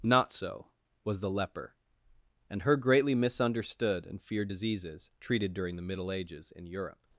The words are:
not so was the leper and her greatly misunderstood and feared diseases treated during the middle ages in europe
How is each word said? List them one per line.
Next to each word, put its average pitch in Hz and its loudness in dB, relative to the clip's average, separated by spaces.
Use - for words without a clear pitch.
not 123 6
so - -8
was 104 -2
the 98 -2
leper 95 -4
and 101 -6
her 143 6
greatly 135 4
misunderstood 117 0
and - -10
feared 104 -2
diseases 95 -4
treated 101 0
during 87 -4
the 87 -8
middle 92 -4
ages 82 -6
in 87 -14
europe 87 -8